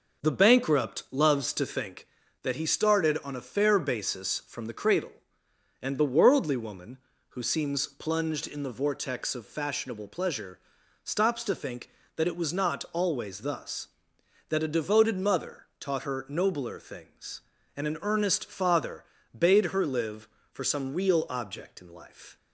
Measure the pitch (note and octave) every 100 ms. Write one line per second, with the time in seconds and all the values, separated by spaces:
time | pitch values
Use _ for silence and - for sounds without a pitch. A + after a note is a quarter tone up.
0 | _ _ D#3 C3 G3+ B3 A#3+ C#3+ A2+ -
1 | - C3 D3+ C#3+ B2+ - C#3 - G#2 F2+
2 | - _ _ _ C3 B2+ D#3+ - G#3+ G#3
3 | D#3+ D3+ C#3 C3 - G3+ G#3+ G3+ C#3+ A#2
4 | G2 F#2 F#2+ - _ - A2+ - G#3+ F#3
5 | - - _ _ _ _ _ _ C3 C3+
6 | D3 C3 G#3+ C#4+ D#3 C3 A2 F#2+ F#2 C3
7 | _ _ _ B2+ A#2+ D#3+ C#3+ C#3 - _
8 | D#3+ D#3+ D#3+ D3+ - C#3+ C#3 A2 C#3+ C#3
9 | - B2 - B2 G#2+ - D3 C3+ C3 G#2+
10 | G2+ - F#3 B2 G2 F2+ _ _ _ _
11 | - - A3 A#3 - F3 C3+ A#2+ - _
12 | _ - E3+ E3+ D#3 F3+ F#3 C#3 - E3+
13 | F3+ C3+ G#2 F#2 B2+ C3+ - - - _
14 | _ _ _ _ _ D#3 D#3 D#3+ C#3 A3
15 | G#3+ F#3 G3 F3+ E2 - _ _ - C3+
16 | C#3+ C3 C3 D3+ F#3+ D3+ A#2+ F2+ - F#2+
17 | E2 _ - - _ _ _ - D3+ D#3
18 | G#3 G#3+ G#3 - - - F#3 E3+ A2+ D#2+
19 | _ _ _ A2+ E3+ G3 F#3+ F#3+ D#3+ B2+
20 | A2 G#2+ - _ _ - B2+ D3 C3+ D3+
21 | F#3+ E3+ - B2+ G#2 - D#2 - F2+ E2+
22 | D#2 - - - _